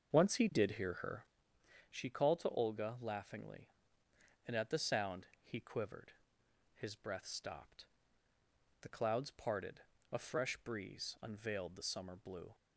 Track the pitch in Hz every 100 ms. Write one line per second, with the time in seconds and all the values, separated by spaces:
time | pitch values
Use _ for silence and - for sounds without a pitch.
0 | _ 147 196 - 226 135 101 104 92 87
1 | 92 104 - _ _ _ _ - - -
2 | 131 - 143 170 - 127 113 110 107 123
3 | 117 104 - 107 107 98 - _ _ _
4 | _ _ - _ - 117 113 160 - 113
5 | 101 92 - - - 120 - 123 101 -
6 | - - _ _ _ _ _ - 110 104
7 | 107 92 - - - 76 - - - _
8 | _ _ _ _ _ _ _ _ - -
9 | 113 117 143 - - 101 92 - - _
10 | _ 120 - 127 131 - - 110 98 98
11 | - - 113 107 110 101 87 87 - 104
12 | 92 92 - 90 90 - _